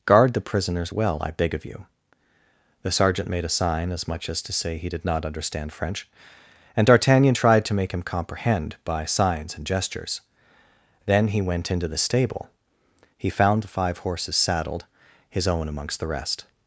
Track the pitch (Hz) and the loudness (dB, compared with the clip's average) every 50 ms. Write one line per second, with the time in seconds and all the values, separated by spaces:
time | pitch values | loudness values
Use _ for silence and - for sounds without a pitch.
0 | _ - 104 107 127 131 113 104 - - - 101 92 - 87 87 85 - 92 101 | _ 8 8 8 8 6 2 -2 -4 0 -2 0 0 0 -2 -2 -4 -4 -2 -2
1 | 110 101 78 76 80 80 80 - 85 82 80 76 - - - - 95 _ _ _ | 0 0 0 -2 -4 -6 -2 -2 -2 -2 -2 -6 -8 -10 -14 -14 -16 _ _ _
2 | _ _ _ _ _ _ _ _ _ _ _ _ _ _ _ _ _ 95 - - | _ _ _ _ _ _ _ _ _ _ _ _ _ _ _ _ _ -4 2 4
3 | 101 95 90 - - - 92 87 82 82 - - 92 85 80 82 85 90 90 85 | 4 4 4 0 -4 -2 -2 -2 -2 -2 -2 0 0 0 0 0 -2 -4 -4 -6
4 | - - 85 82 - - 85 - - - 98 - - 85 82 80 85 87 87 80 | -4 -6 -6 -6 -6 -8 -8 -8 -8 -6 -6 -6 -4 -4 -6 -4 -6 -6 -6 -4
5 | - 90 80 80 80 78 78 80 78 - - 78 76 76 - - 78 82 95 - | -2 -2 -2 -2 -2 -4 -6 -6 -8 -6 -6 -6 -8 -8 -6 -6 -6 -6 -6 -8
6 | - _ _ _ - - - - - - _ _ _ _ _ - 104 127 123 113 | -12 _ _ _ -20 -20 -20 -20 -20 -20 _ _ _ _ _ 2 6 6 6 6
7 | - 135 131 131 139 139 123 - - 117 113 110 107 - 107 101 95 92 - 90 | 8 6 6 6 6 4 4 4 4 6 6 6 4 0 -2 -2 -2 -2 -4 -8
8 | 87 - - 87 85 - 90 - - 117 110 90 78 76 - _ _ - 82 78 | -6 -4 -4 -4 -4 -6 -10 -4 0 0 0 0 -2 -6 -10 _ _ -4 -4 -4
9 | 80 - - - 101 92 85 76 76 80 - - 78 - 95 95 - - - - | -4 -2 0 2 2 2 0 -2 -6 -10 -10 -10 -4 -2 -2 -2 -2 -4 -8 -10
10 | 80 - - - _ _ _ _ _ _ _ _ _ _ _ _ _ _ _ _ | -8 -8 -10 -12 _ _ _ _ _ _ _ _ _ _ _ _ _ _ _ _
11 | _ - 98 101 110 107 98 107 95 90 87 87 85 - 92 87 87 80 78 71 | _ 2 4 4 4 2 0 0 0 0 -2 -2 -2 -2 -2 -2 -2 -4 -4 -4
12 | - - - 123 131 110 - - - - _ _ _ _ _ _ _ _ _ _ | -2 0 0 0 0 0 -4 -8 -10 -12 _ _ _ _ _ _ _ _ _ _
13 | _ _ _ _ - 95 - - 101 101 107 110 104 95 - 95 92 90 87 - | _ _ _ _ -4 -4 2 4 4 4 4 2 -2 -4 -4 -2 -2 -2 -2 -4
14 | - 95 87 - - - 90 - - - 90 80 78 73 76 90 - _ _ _ | -4 -6 -4 -4 -6 -4 -2 0 0 2 0 -2 -2 -4 -6 -8 -10 _ _ _
15 | _ _ _ _ _ _ - 95 87 95 87 85 80 76 76 71 73 73 - - | _ _ _ _ _ _ -4 -2 0 2 0 0 -2 -4 -6 -8 -8 -8 -8 -8
16 | - 80 78 67 - - - - - _ _ _ _ | -6 -6 -6 -6 -6 -6 -8 -8 -10 _ _ _ _